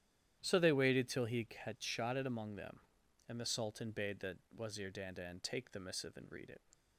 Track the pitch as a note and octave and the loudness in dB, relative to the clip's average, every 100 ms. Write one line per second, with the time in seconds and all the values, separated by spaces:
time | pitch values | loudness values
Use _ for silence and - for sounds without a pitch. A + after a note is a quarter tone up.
0 | _ _ _ _ - F#3+ E3 C3+ C3 B2+ | _ _ _ _ 2 6 8 8 8 6
1 | B2 C#3 A#2 A#2+ G#2+ - - - - - | 4 0 2 0 -2 -6 -8 -6 -4 -2
2 | A#2 C3 C3+ A#2 G#2+ G2+ - - _ _ | 0 0 0 -2 -4 -6 -8 -12 _ _
3 | _ _ - A#2+ A#2 - A2 - A2+ G#2+ | _ _ -10 -6 -2 0 -2 -2 -4 -2
4 | G2+ G2 F#2+ F2+ _ - A2 G2 F#2+ G#2 | -2 -2 -6 -6 _ -8 -6 -4 -6 -6
5 | F#2+ F#2 F2+ F2+ - C3 - G#2 F#2 - | -8 -6 -8 -8 -4 -4 -4 -10 -6 -6
6 | D#2+ - - - - - _ - _ | -8 -12 -12 -12 -14 -18 _ -20 _